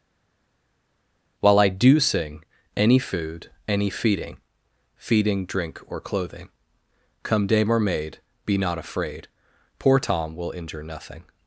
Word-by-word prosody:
While 100 Hz, 0 st, +6 dB
I 100 Hz, -1 st, +6 dB
do 125 Hz, +11 st, +6 dB
sing, 80 Hz, -, 0 dB, 0.3 s
Any 120 Hz, +5 st, +5 dB
food, 85 Hz, -6 st, -6 dB, 0.2 s
any 100 Hz, -1 st, +1 dB
feeding, 105 Hz, -2 st, -2 dB, 0.6 s
Feeding, 105 Hz, -4 st, +1 dB
drink, 90 Hz, -3 st, -5 dB
or -, -, -8 dB
clothing; -, -, -6 dB, 0.7 s
Come 105 Hz, -3 st, +1 dB
dame 110 Hz, 0 st, +3 dB
or 115 Hz, 0 st, +3 dB
maid, 80 Hz, -7 st, -2 dB, 0.3 s
be 100 Hz, -1 st, +1 dB
not 90 Hz, -3 st, -1 dB
afraid, 80 Hz, -, -6 dB, 0.5 s
Poor 135 Hz, 0 st, +5 dB
Tom 80 Hz, -8 st, -3 dB
will 85 Hz, 0 st, -6 dB
injure 80 Hz, -3 st, -9 dB
nothing. 80 Hz, -1 st, -13 dB
100 Hz, 125 wpm, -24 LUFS, 80-105 Hz, 0.7 s, While